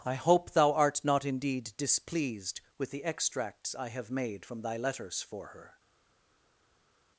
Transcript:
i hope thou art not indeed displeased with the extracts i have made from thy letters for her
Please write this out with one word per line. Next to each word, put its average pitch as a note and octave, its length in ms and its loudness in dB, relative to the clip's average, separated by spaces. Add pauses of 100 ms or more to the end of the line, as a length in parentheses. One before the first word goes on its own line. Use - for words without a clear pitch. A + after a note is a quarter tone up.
i B2+ 120 -2
hope F3 360 6
thou D3+ 220 6
art D3 300 4
not C#3+ 220 4
indeed C3 520 -2
displeased C3 840 -2 (160)
with C3+ 120 -2
the C#3+ 140 -8
extracts - 720 -4
i B2 140 -6
have A2+ 200 -8
made A#2+ 360 -4
from A2+ 200 -10
thy A2+ 140 -4
letters A#2 460 -4
for F#2+ 260 -10
her - 260 -18 (1400)